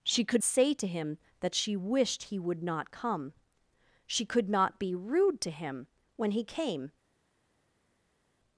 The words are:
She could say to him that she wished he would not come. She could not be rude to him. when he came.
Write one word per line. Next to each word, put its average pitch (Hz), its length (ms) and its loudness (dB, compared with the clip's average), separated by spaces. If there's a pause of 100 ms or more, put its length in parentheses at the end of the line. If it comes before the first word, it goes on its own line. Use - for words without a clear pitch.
She - 220 0
could 240 180 2
say 277 320 4
to 214 120 -4
him 160 300 -4 (240)
that 180 140 -2
she 208 220 0
wished 220 480 0
he 202 140 -4
would 175 240 -2
not 165 280 -4
come. 160 420 -4 (760)
She - 180 -4
could 214 240 2
not 190 300 4
be 185 160 -2
rude 294 480 2
to 175 80 -4
him. 143 360 -8 (300)
when 214 160 0
he 220 120 0
came. 170 460 -4 (1700)